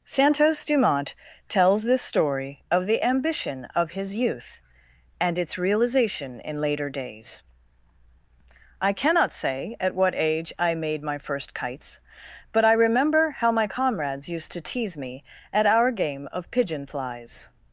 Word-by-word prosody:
Santos 295 +2 +4
Dumont 245 - +2 0.3
tells 195 +2 +4
this 250 +2 +3
story 140 -1 0
of 180 +2 +2
the 220 +1 +1
ambition 260 - -1
of 170 -1 +1
his 195 +2 -3
youth 230 - -3 0.6
and 175 0 0
its 180 0 -2
realization 205 - +1
in 150 +4 -7
later 145 -1 -1
days: 125 -5 -4 1.4
I 195 +1 +2
cannot 325 - +3
say 135 - -3
at 185 0 0
what 185 0 +2
age 160 +1 0
I 170 -1 +2
made 155 -2 -4
my 145 -1 -4
first 140 -1 -4
kites, 125 +3 -3 0.5
but 225 0 +4
I 220 - +7
remember 270 +8 +4
how 235 -5 +1
my 225 -1 +1
comrades 175 - -2
used 165 -2 -4
to 175 - -3
tease 205 -1 -2
me 130 0 -10 0.3
at 210 +1 +3
our 230 +4 +5
game 145 - -4
of 180 -1 -7
"pigeon 160 - -1
flies." 120 - -6
180 Hz, 150 wpm, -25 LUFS, 145-230 Hz, 1.4 s, I